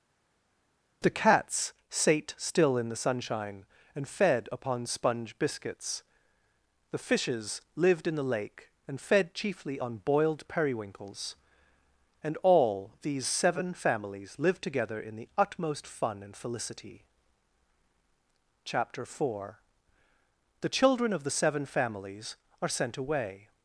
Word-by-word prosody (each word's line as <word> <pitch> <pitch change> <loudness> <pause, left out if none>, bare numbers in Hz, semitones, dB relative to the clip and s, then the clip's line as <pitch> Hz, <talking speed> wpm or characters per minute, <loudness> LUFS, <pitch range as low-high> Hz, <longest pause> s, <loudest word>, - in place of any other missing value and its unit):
The - - +6
Cats - - +4 0.2
sate 150 -1 +3
still 150 -8 +4
in 120 -1 -1
the 115 - -6
sunshine, 110 -5 -3 0.3
and 145 -3 -7
fed 115 - +3
upon 125 -1 -4
sponge 115 -2 -1
biscuits. - - -3 0.9
The - - -3
Fishes 110 -3 -1
lived 175 +1 +4
in 170 - 0
the 145 - -2
lake, 115 -6 -4 0.2
and 135 -3 -8
fed 195 -3 +4
chiefly 175 -10 -5
on 120 -5 -6
boiled 150 +1 +2
periwinkles. 110 - -4 0.9
And 155 0 -4
all 115 - +6
these 140 -5 -3
seven 180 +4 +2
families 100 - -2
lived 180 +5 +2
together 115 - -2
in 110 0 -12
the 115 - -12
utmost 160 -7 0
fun 105 -3 -4
and 100 0 -16
felicity. 120 -4 -8 1.6
CHAPTER - - -3
four. 100 -1 -4 1.0
THE - - -1
CHILDREN 245 -6 +4
OF 160 - -4
THE 140 - -3
SEVEN 150 0 +2
FAMILIES 105 -5 -4 0.2
ARE - - 0
SENT - - -1
AWAY. 130 -8 -3
130 Hz, 120 wpm, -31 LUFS, 110-160 Hz, 1.6 s, The